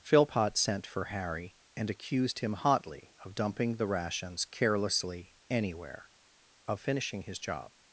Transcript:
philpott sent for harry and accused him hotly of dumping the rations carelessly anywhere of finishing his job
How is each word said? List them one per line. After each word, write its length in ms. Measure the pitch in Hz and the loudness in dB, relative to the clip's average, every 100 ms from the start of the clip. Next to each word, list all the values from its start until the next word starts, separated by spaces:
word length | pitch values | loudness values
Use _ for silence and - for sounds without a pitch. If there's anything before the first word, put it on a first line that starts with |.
philpott 560 | - 151 147 120 107 - | 8 6 8 4 2 2
sent 300 | - 101 - | 0 -2 -4
for 180 | 98 | -6
harry 500 | 87 98 90 80 87 _ _ - | -4 -4 -2 -4 -8 _ _ -4
and 120 | 107 | -4
accused 500 | 101 - 135 127 - | -4 -2 0 0 0
him 140 | 110 | -4
hotly 640 | 98 143 139 - 73 - - | 2 4 4 2 -14 -16 -18
of 120 | 95 | -10
dumping 420 | 98 107 98 120 113 | -2 -2 0 -2 0
the 100 | 104 | 0
rations 580 | 95 85 - 90 87 | 0 -2 -6 -6 -6
carelessly 880 | - - 117 104 101 - 92 90 90 - _ | -8 2 2 4 2 0 -2 -8 -12 -20 _
anywhere 640 | 123 101 82 78 - - _ _ _ _ _ - | 0 0 -4 -12 -14 -16 _ _ _ _ _ -6
of 120 | 104 | -4
finishing 440 | - 139 - 101 | -2 -2 -4 -8
his 160 | 92 92 | -10 -8
job 340 | - 78 53 _ _ | -6 -6 -8 _ _